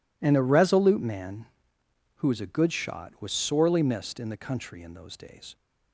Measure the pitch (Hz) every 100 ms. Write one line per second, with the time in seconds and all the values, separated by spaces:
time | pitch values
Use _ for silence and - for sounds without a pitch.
0 | _ _ 151 143 127 143 180 190 196 208
1 | 117 98 92 104 110 _ _ _ _ _
2 | _ _ 147 110 95 - 165 - - 85
3 | 85 _ 104 - - 147 170 170 143 107
4 | - - 110 107 - 127 - 85 82 85
5 | 85 - - - - - _ _ _